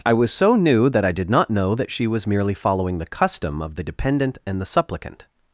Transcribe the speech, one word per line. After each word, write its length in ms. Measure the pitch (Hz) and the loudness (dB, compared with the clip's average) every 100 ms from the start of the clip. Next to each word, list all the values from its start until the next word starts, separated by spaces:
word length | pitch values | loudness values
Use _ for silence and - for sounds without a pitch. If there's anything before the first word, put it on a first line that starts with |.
I 100 | 117 | 2
was 200 | 117 120 | 2 2
so 220 | - 196 | 2 4
new 340 | 240 170 117 131 | 4 4 4 4
that 160 | 117 | 2
I 60 | 95 | 0
did 180 | 87 90 | -2 0
not 220 | 131 - | 0 2
know 260 | 104 95 113 | 0 0 0
that 160 | 131 | -4
she 160 | - 113 | -4 -2
was 200 | 113 104 | -2 0
merely 260 | 101 101 | 0 0
following 460 | 98 104 95 92 87 | 0 0 0 -2 -4
the 60 | 82 | -8
custom 560 | - 95 - 85 76 | -2 -2 -2 -6 -6
of 140 | 78 80 | -8 -8
the 80 | |
dependent 540 | 78 - 135 143 135 - - | -10 -4 -2 0 -2 -6 -6
and 160 | 190 | -6
the 40 | 95 | -2
supplicant. 600 | 175 - - - - - _ _ | -2 -2 -8 -10 -16 -20 _ _